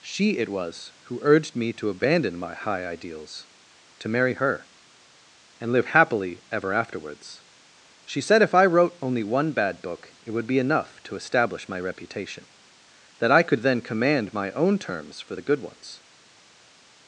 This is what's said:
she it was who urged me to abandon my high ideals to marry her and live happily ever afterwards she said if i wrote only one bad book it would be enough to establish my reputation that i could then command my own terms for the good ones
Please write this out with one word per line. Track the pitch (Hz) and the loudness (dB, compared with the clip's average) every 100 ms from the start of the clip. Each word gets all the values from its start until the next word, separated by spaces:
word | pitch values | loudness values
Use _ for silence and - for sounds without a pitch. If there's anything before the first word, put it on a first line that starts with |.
she | - - 208 156 | -10 0 0 2
it | 104 | -2
was | 98 87 - - - | -4 -6 -8 -18 -20
who | - 120 | -12 -2
urged | 143 156 151 | 6 6 4
me | 123 113 | -4 -4
to | 110 107 | -2 -4
abandon | 92 127 170 110 | 0 2 2 0
my | 85 85 | -4 -8
high | 85 110 95 | -6 -4 -4
ideals | 90 82 90 78 76 - - _ _ _ _ _ | -6 -8 -10 -12 -14 -18 -20 _ _ _ _ _
to | 110 | -4
marry | 117 127 | 0 0
her | 117 135 98 - - _ _ _ _ _ _ _ _ | 2 -2 -2 -8 -20 _ _ _ _ _ _ _ _
and | 117 | 0
live | 123 - 156 | 2 4 4
happily | 160 113 92 87 - | 4 2 -4 -10 -8
ever | 110 95 | -6 -2
afterwards | 104 117 92 76 73 - - - _ _ _ _ - | -2 -4 -10 -12 -16 -18 -20 -20 _ _ _ _ -20
she | - 147 | -8 -8
said | - 220 | 2 4
if | 202 | 6
i | 180 | 6
wrote | 190 170 175 - | 6 6 4 0
only | 127 123 | -4 -2
one | 104 127 156 | 0 0 0
bad | 117 98 85 | 0 -2 -2
book | 90 85 - - | -10 -10 -14 -18
it | - | -6
would | 110 113 | -4 0
be | 131 | 0
enough | 127 151 - - | 2 0 -2 -14
to | - | -12
establish | 98 - 127 117 87 - | -10 -2 0 0 -2 -8
my | 92 | -6
reputation | 90 87 92 107 92 - - - - _ _ - - _ | -6 -8 -12 -10 -10 -14 -20 -20 -20 _ _ -20 -20 _
that | 117 | 4
i | 151 | 4
could | 175 131 | 4 2
then | 127 123 | 2 0
command | - 110 127 147 98 | -2 0 0 0 -2
my | 104 98 | -4 -4
own | - 180 202 | 0 0 0
terms | - 85 73 - | -2 -8 -10 -18
for | - | -12
the | 92 | -8
good | 90 143 | -2 -2
ones | 90 - - - - - _ - _ _ - _ - _ | -2 -16 -20 -20 -20 -20 _ -20 _ _ -20 _ -20 _